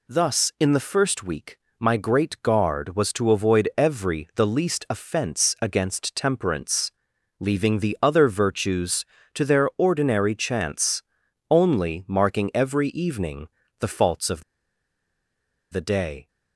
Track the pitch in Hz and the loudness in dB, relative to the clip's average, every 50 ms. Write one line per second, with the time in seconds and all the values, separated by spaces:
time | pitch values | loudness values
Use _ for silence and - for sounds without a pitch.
0 | _ - 117 165 175 151 - - - - _ _ 156 143 143 135 - - - 196 | _ -4 0 0 0 2 0 0 -2 -2 _ _ 4 4 4 2 0 0 2 2
1 | 202 190 - - 104 90 82 73 _ - - _ _ _ _ _ 113 113 117 107 | 2 2 0 -6 -4 -6 -6 -6 _ -16 -20 _ _ _ _ _ 0 0 0 0
2 | 92 107 117 139 160 - - _ - 120 113 107 95 82 73 73 73 85 87 101 | 0 2 2 2 2 -2 -6 _ 0 2 2 4 2 2 0 -4 -6 -6 -2 -2
3 | 104 - - - 120 113 110 98 107 110 113 110 101 - - - 143 160 147 110 | -2 -2 -2 -2 2 2 2 4 4 4 4 4 2 2 0 2 0 0 0 -2
4 | 98 92 82 78 76 _ _ - 110 104 110 139 170 170 - - - _ - - | -4 -4 -4 -4 -8 _ _ 0 0 2 2 -2 -2 -2 -4 -6 -6 _ -8 -10
5 | - - - 170 131 85 73 - - - - _ 117 104 - 101 92 92 - - | -6 -4 -4 -4 -2 -4 -2 -2 -2 -2 0 _ -4 -2 0 -2 -2 -2 -6 -6
6 | - - _ - - 139 135 - - 90 80 71 - - - - - - _ _ | -8 -8 _ -4 -2 -2 -2 -2 -2 -4 -2 -4 -4 -4 -4 -4 -4 -6 _ _
7 | _ _ _ _ _ _ _ _ 95 101 101 92 98 110 107 104 101 104 - - | _ _ _ _ _ _ _ _ -2 -2 0 2 2 0 2 2 0 -2 -2 0
8 | - 143 151 170 151 123 95 98 104 98 - - - 98 92 90 87 90 - - | 0 2 4 4 4 4 4 2 0 0 0 -2 -2 -2 0 -2 -2 -2 -4 -6
9 | - _ _ _ _ _ _ - 143 135 147 139 139 - _ - 180 185 175 147 | -6 _ _ _ _ _ _ -4 0 2 2 2 2 0 _ 0 0 2 2 2
10 | 147 139 113 101 101 104 110 - - - 127 113 90 73 - - - - - - | 0 2 2 2 2 0 -2 -2 -4 -4 -2 -2 -2 -4 -4 -4 -4 -4 -4 -6
11 | _ _ _ _ _ _ _ _ _ _ 151 165 185 185 147 101 87 82 82 87 | _ _ _ _ _ _ _ _ _ _ 4 4 4 4 2 2 0 -2 -4 -6
12 | 92 - 98 98 101 98 - 107 101 98 - 117 131 135 139 147 143 139 - - | -8 -2 2 2 2 2 2 -2 -4 -2 0 -2 -2 0 0 -2 -2 -2 -4 -4
13 | 175 175 135 104 90 78 71 71 78 - _ _ _ _ _ _ - 107 - - | -4 -4 -4 -4 -6 -6 -6 -10 -14 -16 _ _ _ _ _ _ -6 -6 0 2
14 | 107 90 82 _ - - 92 78 - _ _ _ _ _ _ _ _ _ _ _ | 2 2 2 _ -4 -6 -6 -6 -8 _ _ _ _ _ _ _ _ _ _ _
15 | _ _ _ _ _ _ _ _ _ _ _ _ _ _ - 95 80 - 101 95 | _ _ _ _ _ _ _ _ _ _ _ _ _ _ -8 -6 -2 -2 -2 -2
16 | 90 78 71 67 - _ _ _ _ _ _ | -2 -4 -8 -12 -16 _ _ _ _ _ _